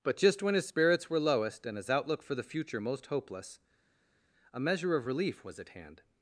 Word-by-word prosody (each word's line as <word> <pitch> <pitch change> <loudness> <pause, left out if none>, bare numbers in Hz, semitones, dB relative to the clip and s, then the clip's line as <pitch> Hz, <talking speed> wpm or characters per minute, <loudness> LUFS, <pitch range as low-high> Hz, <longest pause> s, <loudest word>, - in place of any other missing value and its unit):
But - - 0
just 200 +1 +5
when 200 0 +2
his 185 - +2
spirits 165 +2 +3
were 165 - +2
lowest, 110 -9 0
and 110 -3 -6
his 100 +5 -9
outlook 145 +3 0
for 140 - -5
the 120 - -5
future 155 -7 -6
most 125 +6 -5
hopeless, 110 -10 -7 0.9
a 125 - -9
measure 180 +3 +1
of 130 -5 -1
relief 130 - -2
was - - -14
at - - -14
hand. - - -18
145 Hz, 210 wpm, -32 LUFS, 120-165 Hz, 0.9 s, just